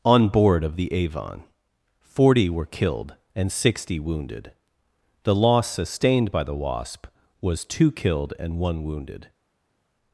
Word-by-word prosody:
On 115 -2 +7
board 100 -5 +4
of 80 +1 -5
the 90 -2 -3
Avon 80 -6 -5 0.6
forty 130 -8 +4
were 85 -2 -4
killed - - -4 0.2
and 95 0 -2
sixty 80 - 0
wounded 75 -5 -8 0.7
The 100 - +3
loss 120 +3 +4
sustained 120 -1 0
by 80 - -1
the 70 +1 -8
Wasp 70 -1 -7 0.3
was 85 -2 -3
two 160 -2 +3
killed 75 - -3
and 85 0 -7
one 85 -2 -3
wounded. 75 -3 -10
90 Hz, 135 wpm, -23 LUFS, 80-115 Hz, 0.7 s, On